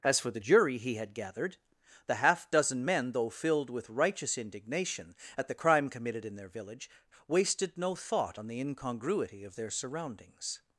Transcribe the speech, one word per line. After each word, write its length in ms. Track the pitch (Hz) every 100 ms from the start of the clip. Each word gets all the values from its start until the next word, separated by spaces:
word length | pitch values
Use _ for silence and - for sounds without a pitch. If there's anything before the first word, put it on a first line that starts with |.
As 160 | 139 131
for 120 | 123
the 80 | 110
jury 400 | 104 208 170 123
he 180 | 123
had 180 | 107 107
gathered, 440 | 110 98 110 175 - _ _ _ - -
the 80 |
half 340 | 110 143 170 -
dozen 380 | 156 143 127
men, 260 | 135 180 123
though 180 | 120 113
filled 400 | - 160 151 127
with 200 | 120 -
righteous 480 | 113 175 196 143 -
indignation 800 | 107 104 107 156 185 - 82 - - -
at 100 | 135
the 80 |
crime 340 | 127 165 156 139
committed 360 | 120 117 113
in 100 | 110
their 140 | 101 95
village, 400 | 113 101 120 - - _ - -
wasted 500 | 170 190 - 185 -
no 180 | 180
thought 440 | 180 - 208 98 -
on 100 | 110
the 140 | 120
incongruity 840 | 139 135 131 120 131 202 107 101
of 100 | 101
their 160 | 107 110
surroundings. 920 | - 127 156 156 104 90 _ - - _